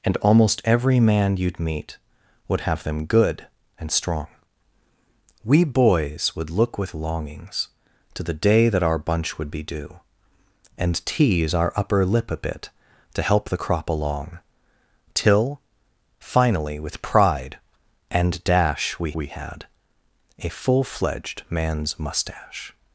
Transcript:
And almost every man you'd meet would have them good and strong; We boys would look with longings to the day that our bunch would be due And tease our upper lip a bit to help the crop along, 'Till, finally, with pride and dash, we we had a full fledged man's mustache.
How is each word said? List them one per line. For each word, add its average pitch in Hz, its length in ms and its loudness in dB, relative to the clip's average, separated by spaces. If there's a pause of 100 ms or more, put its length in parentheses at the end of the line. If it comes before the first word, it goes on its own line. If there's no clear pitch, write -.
And 95 140 0
almost 110 480 4
every 120 340 2
man 104 380 4
you'd 90 220 -2
meet 80 380 -4 (500)
would 95 140 -2
have 82 220 -2
them 78 220 -4
good 98 400 2 (340)
and 80 120 -8
strong; 78 340 -2 (1160)
We 147 200 4
boys 95 720 2
would 82 140 -4
look 101 300 0
with 95 160 -6
longings 80 720 -6 (480)
to - 80 -6
the 85 100 -4
day 107 340 4
that 101 160 2
our 80 140 2
bunch 82 400 -2
would 76 140 -6
be 78 100 -8
due 76 380 -10 (760)
And 87 300 -2
tease 87 480 2
our 85 220 0
upper 101 280 0
lip 104 280 0
a 80 60 -4
bit - 340 -8 (420)
to - 80 -2
help 104 280 0
the 92 80 -2
crop - 320 -2
along, 76 500 -4 (760)
'Till, 110 480 2 (560)
finally, 82 600 0
with 76 220 -8
pride 76 560 2 (520)
and 87 340 0
dash, 87 540 0
we 82 140 -4
we 78 140 -4
had - 400 -12 (720)
a 85 100 -6
full 131 360 0
fledged - 680 -6
man's 80 480 -2
mustache. - 800 -10 (180)